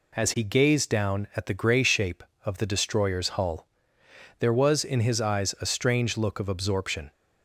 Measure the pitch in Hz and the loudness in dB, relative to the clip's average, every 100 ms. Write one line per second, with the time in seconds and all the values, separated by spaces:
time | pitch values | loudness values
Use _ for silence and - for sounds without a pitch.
0 | _ - 110 - 104 127 147 151 - 110 | _ -2 -2 -2 0 4 4 4 2 0
1 | 101 98 104 - - 98 113 123 127 - | 0 -2 -4 -8 -6 0 2 4 4 2
2 | 95 87 - _ - 95 101 101 - 110 | 0 -4 -16 _ -8 -4 -2 -2 -2 0
3 | 101 90 90 - 90 78 _ _ _ _ | 0 -2 -4 -2 -2 -4 _ _ _ _
4 | _ - - _ 117 117 139 151 - 131 | _ -20 -20 _ 0 4 4 2 0 0
5 | 113 113 110 101 98 - - - 127 123 | 0 0 0 0 -2 -4 -6 -2 0 2
6 | 117 110 107 - 101 92 98 95 92 - | 0 -2 -4 -2 -6 -4 -2 -2 -2 -8
7 | 73 _ _ _ | -10 _ _ _